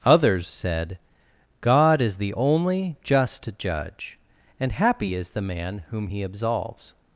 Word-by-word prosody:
Others 125 - +6
said, 85 +1 -3 0.6
"God 150 +5 +6
is 110 -6 0
the 100 0 -3
only 170 - +1
just 135 -2 +1
Judge, 80 -8 -6 0.4
and 130 -1 -2
happy 200 - +1
is 90 0 -5
the 105 - -5
man 90 0 -6
whom 105 -4 -5
He 100 +1 -6
absolves." 110 +4 -4
110 Hz, 135 wpm, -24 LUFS, 95-140 Hz, 0.6 s, Others